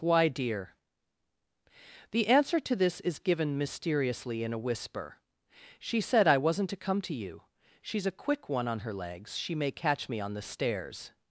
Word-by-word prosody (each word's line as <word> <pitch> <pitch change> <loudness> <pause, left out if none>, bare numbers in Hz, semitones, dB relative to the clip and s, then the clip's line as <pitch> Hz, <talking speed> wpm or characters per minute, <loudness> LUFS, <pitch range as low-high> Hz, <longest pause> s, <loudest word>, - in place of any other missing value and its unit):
"Why, 165 -1 +6
dear?" 115 -8 -4 1.3
The 225 -1 +2
answer 285 +7 +6
to 255 -3 -1
this 185 -4 +2
is 175 -4 -2
given 160 -7 +1
mysteriously 135 -5 -1
in 115 - -3
a 115 - -3
whisper. 120 0 -5 0.6
"She 230 - 0
said 220 -1 +5
I 140 - +9
wasn't 165 +7 +1
to - - -3
come 190 +1 -1
to 180 - -4
you. 110 -9 -8 0.4
She's 210 -3 -3
a - - +1
quick 290 +9 -3
one 125 -4 0
on 115 -1 -2
her 110 0 -6
legs 90 +1 -8
she 170 - -3
may 145 -3 0
catch 145 -1 0
me 115 -4 -3
on 100 0 -5
the 105 - -6
stairs." - - -4
150 Hz, 180 wpm, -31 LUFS, 115-190 Hz, 1.3 s, I